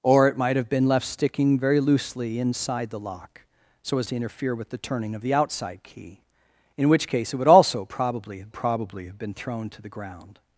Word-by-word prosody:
Or 135 Hz, +1 st, +7 dB
it 140 Hz, -, -1 dB
might 130 Hz, 0 st, 0 dB
have 130 Hz, -4 st, -2 dB
been 130 Hz, -1 st, +2 dB
left 130 Hz, -1 st, +2 dB
sticking 140 Hz, -1 st, 0 dB
very 135 Hz, +2 st, +3 dB
loosely 125 Hz, -4 st, -1 dB
inside 125 Hz, -1 st, -3 dB
the 110 Hz, -, -9 dB
lock 95 Hz, -4 st, -13 dB, 0.4 s
so 140 Hz, -, -3 dB
as 125 Hz, -4 st, -3 dB
to 125 Hz, -, -6 dB
interfere 120 Hz, +2 st, -5 dB
with 115 Hz, -2 st, -10 dB
the 125 Hz, -, -9 dB
turning 110 Hz, -5 st, -6 dB
of 110 Hz, -, -11 dB
the 130 Hz, +3 st, -1 dB
outside 150 Hz, 0 st, -2 dB
key, -, -, -20 dB, 0.5 s
in 140 Hz, 0 st, +2 dB
which 160 Hz, +1 st, +4 dB
case 120 Hz, -4 st, -3 dB
it -, -, -4 dB
would 130 Hz, +3 st, -2 dB
also 175 Hz, -, +8 dB
probably 120 Hz, -5 st, -6 dB
have 100 Hz, +3 st, -18 dB
probably 110 Hz, -5 st, -5 dB
have 95 Hz, +3 st, -18 dB
been 105 Hz, -2 st, -8 dB
thrown 110 Hz, +1 st, -8 dB
to -, -, -19 dB
the 105 Hz, -, -15 dB
ground." 95 Hz, -2 st, -15 dB
125 Hz, 215 wpm, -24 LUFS, 110-135 Hz, 0.5 s, also